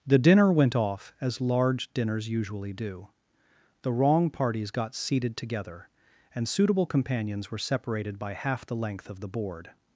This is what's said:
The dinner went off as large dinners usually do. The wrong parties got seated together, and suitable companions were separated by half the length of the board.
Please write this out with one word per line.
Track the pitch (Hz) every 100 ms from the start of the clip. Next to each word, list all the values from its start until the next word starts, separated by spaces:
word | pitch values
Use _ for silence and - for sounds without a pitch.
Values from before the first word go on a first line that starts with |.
The | - 135
dinner | 135 196 202
went | 160 135
off | 120 104 98 - _
as | 127 -
large | 123 123 127 131 -
dinners | - 110 110 110
usually | 113 101 104 101
do. | 95 110 92 98 _ _ _ _ _ _ _
The | 131
wrong | 120 139 160 170
parties | - 127 110 104
got | - 113
seated | - - 135 120 113
together, | 117 113 92 85 - _ _ _ _
and | 123 117
suitable | - 202 190
companions | 175 143 123 123 107 101 98
were | 110
separated | - 131 - 110 104 101
by | 104
half | 98 143 127
the | -
length | 117 110 98 -
of | 98
the | 98
board. | 110 101 82 85 _ _